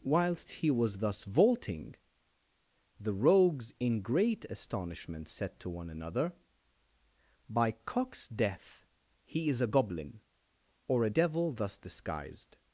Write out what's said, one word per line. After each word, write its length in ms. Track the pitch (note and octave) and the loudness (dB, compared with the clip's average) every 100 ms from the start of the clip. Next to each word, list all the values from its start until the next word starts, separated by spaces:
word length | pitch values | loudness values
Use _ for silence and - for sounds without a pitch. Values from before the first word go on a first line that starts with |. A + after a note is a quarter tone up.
Whilst 460 | C3+ D#3+ F3 E3+ - | 2 2 2 -2 -6
he 220 | - D#3+ | -2 2
was 260 | A#2+ A#2 G2 | 4 2 2
thus 280 | G#2+ G2 | 0 0
vaulting, 680 | - A2 A3 A#3+ - D#2+ - - _ _ _ _ _ _ _ _ _ _ | 0 4 6 4 -4 -6 -8 -16 _ _ _ _ _ _ _ _ _ _
the 140 | G#2+ | -4
rogues 600 | F#2+ C3 F#3+ F#3 C#3+ A#2 - | 2 6 6 6 2 -8 -4
in 220 | B2 A2+ | 0 0
great 440 | F#2+ C#3+ A#3 A3 - | 0 2 2 0 -6
astonishment 800 | - - G#2+ F2 E2 - E2 D#2+ | -8 -6 -4 -4 -8 -8 -8 -6
said 300 | - F#2+ _ | -4 -6 _
to 100 | F2+ | -8
one 220 | F2 E2+ | -6 -6
another, 420 | D#2+ E2 G2+ E3+ - _ _ _ _ _ _ _ _ _ _ - | -6 -4 -2 -2 -6 _ _ _ _ _ _ _ _ _ _ -4
By 260 | A2+ A2+ | 0 0
cock's 540 | - - A#3+ B3+ - - | -2 -4 -4 -4 -8 -8
death, 600 | A2 G#2 F#2 - - _ _ _ _ _ | -2 -2 -2 -16 -20 _ _ _ _ _
he 240 | D#3+ D#3 | -2 0
is 100 | B2 | 0
a 80 | A#2 | 2
goblin 540 | C3+ G#2+ E2+ D2 G#2 _ _ _ _ _ _ - | 2 2 -4 -8 -12 _ _ _ _ _ _ -2
or 180 | B2+ | 2
a 60 | A2 | 4
devil 460 | A2 E3+ D#3 E3+ | 2 2 0 -2
thus 240 | A2+ G2+ - | 0 -4 -4
disguised. 800 | F#2 - - D#2 C#2+ E2+ - - _ | -8 -6 -4 -6 -6 -12 -14 -16 _